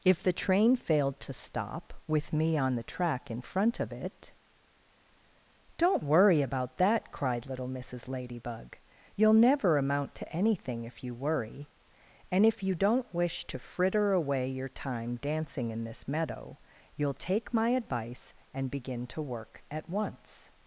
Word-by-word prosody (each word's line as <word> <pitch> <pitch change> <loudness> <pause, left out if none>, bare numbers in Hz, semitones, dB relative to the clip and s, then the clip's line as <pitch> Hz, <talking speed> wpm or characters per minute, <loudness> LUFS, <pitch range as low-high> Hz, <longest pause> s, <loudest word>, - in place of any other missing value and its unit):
"If 185 -2 +4
the 185 - +3
train 205 +8 +5
failed 145 - +1
to 135 - -7
stop, - - -5
with 155 0 0
me 160 +1 +2
on 130 -3 +2
the 115 - -3
track 160 -2 -2
in 115 +1 -5
front 205 - 0
of - - -2
it" - - -9 1.4
"Don't 350 +3 +4
worry 160 +2 +6
about 130 -2 -3
that!" 205 +5 +3
cried 125 -3 -2
little 130 -2 -6
Missus 125 -1 -7
Ladybug. 120 - -7 0.4
"You'll 215 +1 +6
never 225 - +6
amount 140 0 0
to - - -7
anything 170 - 0
if 115 -1 -12
you 125 -1 -6
worry. 145 0 -3 0.6
And 195 +4 +5
if 225 -2 +3
you 190 -1 0
don't 225 +8 +2
wish 175 -1 -1
to - - -5
fritter 195 +8 +1
away 140 -8 +1
your 130 0 -4
time 120 -3 -5
dancing 145 -3 -3
in 115 +1 -4
this 115 +2 -8
meadow, 140 - -3 0.4
you'll 145 -2 -1
take 210 - -2
my 225 +1 +3
advice 125 - -3 0.2
and 135 -1 -2
begin 125 -2 -5
to 155 +6 -5
work 120 -6 -8
at 155 +3 -7
once." 210 +4 -5
145 Hz, 160 wpm, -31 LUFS, 125-185 Hz, 1.4 s, worry